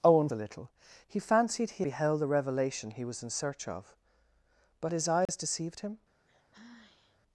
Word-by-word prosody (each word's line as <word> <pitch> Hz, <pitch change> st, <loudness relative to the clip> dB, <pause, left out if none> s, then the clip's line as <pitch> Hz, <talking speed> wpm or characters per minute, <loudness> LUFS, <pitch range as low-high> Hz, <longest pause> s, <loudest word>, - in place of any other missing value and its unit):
Owen 160 Hz, -3 st, +9 dB
a 115 Hz, -, -2 dB
little. 110 Hz, +3 st, -9 dB, 0.4 s
He 205 Hz, -, -3 dB
fancied 230 Hz, +1 st, +3 dB
he 190 Hz, -, -2 dB
beheld 150 Hz, 0 st, +1 dB
the 150 Hz, -, +2 dB
revelation 135 Hz, -4 st, 0 dB
he 120 Hz, +3 st, -8 dB
was 120 Hz, -1 st, -7 dB
in 120 Hz, -, -9 dB
search 140 Hz, +5 st, -3 dB
of. -, -, -10 dB, 0.8 s
But 160 Hz, +1 st, -3 dB
his 165 Hz, -1 st, +1 dB
eyes 175 Hz, +2 st, +3 dB
deceived 165 Hz, 0 st, -3 dB
him? 210 Hz, +1 st, -8 dB
155 Hz, 155 wpm, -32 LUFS, 135-180 Hz, 0.8 s, Owen